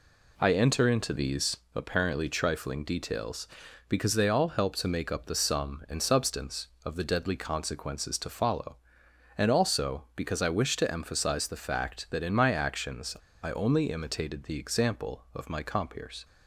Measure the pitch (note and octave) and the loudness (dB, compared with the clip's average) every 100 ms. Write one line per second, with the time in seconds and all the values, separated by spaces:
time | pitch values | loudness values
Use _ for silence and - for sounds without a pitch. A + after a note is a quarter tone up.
0 | _ _ - - G2+ F#2 B2+ C3 B2 A#2 | _ _ -20 2 4 6 6 6 4 4
1 | - D2 C2+ C#2 - - _ - - F#2 | 0 0 0 0 -2 -4 _ -8 0 2
2 | F2+ D2 D#2 - F2 D#2 - C#2 D2 E2+ | 2 0 -2 0 0 0 -4 -6 -2 -4
3 | - - A1 - - - - - _ G2+ | -2 -4 -4 -8 -12 -16 -20 -20 _ 0
4 | G#2+ G#2+ G#2 A2+ E3 - G2 - F#2 E2+ | 2 4 4 4 2 2 0 0 0 0
5 | E2 C#2+ - E2 - D2 C#2+ C2+ - E2 | -2 -4 -2 -2 2 0 -2 -8 -8 -4
6 | - C3+ - - D#2 - - _ - D#2+ | 4 4 2 -4 -6 -8 -10 _ -8 -6
7 | E2 F2 F#2+ F2+ - D#2 - D#2 D#2+ D2+ | 0 0 0 -4 -2 -2 -2 -6 -6 -6
8 | - - - - A#2+ F2 - - _ _ | -6 -6 -8 0 0 0 -6 -14 _ _
9 | - _ - - G#2 C#3+ F#3+ - C#2 C#2 | -20 _ -14 0 4 6 4 2 0 -4
10 | - - F2 F2+ E2+ F2 C#3 - - E2 | -10 -8 -4 0 2 2 2 2 0 0
11 | - - D#2 D2 - D#2 - B1+ B1+ - | -4 -2 0 0 -4 -6 -2 -2 -2 -6
12 | - E2 E2 G#2+ B2+ F2 C#2+ - - B1 | -6 -4 0 4 4 4 0 -2 -8 -8
13 | A#1+ - _ _ - - A2 D3+ D3+ E2 | -10 -10 _ _ -6 0 2 2 2 -4
14 | D#2 - D#2 D2+ - D2 - - A#2 G#2 | -6 -4 -4 -6 -6 -6 -2 2 2 0
15 | - - - - - D#2 - G#2 - - | -6 -8 -10 -12 -6 -6 -2 -2 -2 -8
16 | - - - _ | -12 -14 -16 _